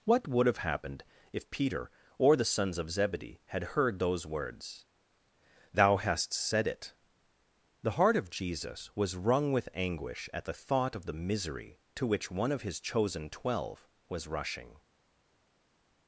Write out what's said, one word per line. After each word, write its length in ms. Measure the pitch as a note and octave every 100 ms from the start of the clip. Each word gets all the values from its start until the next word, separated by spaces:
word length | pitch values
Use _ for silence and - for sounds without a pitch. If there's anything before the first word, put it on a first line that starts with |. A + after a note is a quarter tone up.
What 220 | - B3 G3
would 200 | B2 B2
have 100 | A#2
happened 460 | E2 C#2+ C#2 C2+ - _ _
if 200 | G2+ -
Peter 400 | - C#3 D#2 B1 _ _ -
or 180 | C3
the 100 | D3
sons 320 | A#2 - G2 E2+
of 120 | D#2+
Zebedee 520 | F2+ G2+ - - - _
had 280 | F#2+ F2+
heard 240 | - C3 F#2+
those 260 | F2+ F2+
words:" 640 | D#2+ D2+ B1+ A#1+ - - _ _ _ _ _ _ _ _ _
Thou 220 | - G2+ G2+
hast 360 | G2+ E2+ -
said 320 | - - A2
it?" 300 | G#2+ - - _ _ _ _ _ _ _ _ _
The 140 | A#2 G#2
Heart 200 | G3+ A3
of 140 | F#2
Jesus 580 | - F#2 E2 - A#1 - -
was 220 | G2 F2+
wrung 340 | G2+ C3 D3
with 160 | C3 -
anguish 560 | F2+ F#2 E2 C2 - -
at 140 | E2 D#2+
the 100 | -
thought 400 | - C3+ B2+ G#2
of 100 | E2+
the 60 |
misery 680 | D#2 F2 G#2+ F2 C2 A1 - _ -
to 100 | B2
which 260 | G#2 -
one 220 | F2+ B2
of 80 | C#3+
His 180 | G2+ -
chosen 500 | - A#2 G#2 E2 D2+
Twelve 600 | - B2 A2 A#1 G#1 _ _ _
was 180 | F2 D#2
rushing. 520 | D#2 D2 - A#1+ A1+ _ _ _ _ _ _ _ _ _ _ _ _